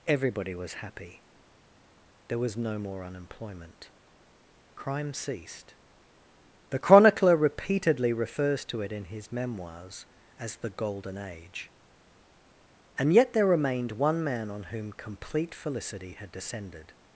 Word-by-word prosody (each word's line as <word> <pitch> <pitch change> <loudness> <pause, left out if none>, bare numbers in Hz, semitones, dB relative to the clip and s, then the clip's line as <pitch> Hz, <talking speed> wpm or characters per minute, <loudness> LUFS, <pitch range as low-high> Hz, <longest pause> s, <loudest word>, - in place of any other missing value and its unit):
Everybody 125 - -1
was 90 -1 -9
happy. - - -14 1.0
There 120 - -3
was 120 -3 -3
no 110 -2 -4
more 95 -2 -8
unemployment. 90 -1 -15 0.8
Crime 145 +1 -6
ceased. - - -9 1.0
The 135 - -2
chronicler 195 0 +9
repeatedly 155 -5 +1
refers 135 +5 -2
to 115 - -6
it 100 - -6
in 105 -2 -8
his 105 +2 -13
memoirs 95 -8 -8 0.3
as - - -8
the - - -7
Golden 100 -3 -7
Age. 90 -2 -12 1.3
And 150 +5 +3
yet 245 +3 +7
there 215 -3 +4
remained 135 - +1
one 150 +8 0
man 120 -8 -4
on 105 0 -10
whom 105 0 -9
complete 155 +12 -6
felicity 105 - -8
had 100 -3 -15
descended. 95 -4 -10
115 Hz, 120 wpm, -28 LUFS, 100-145 Hz, 1.3 s, chronicler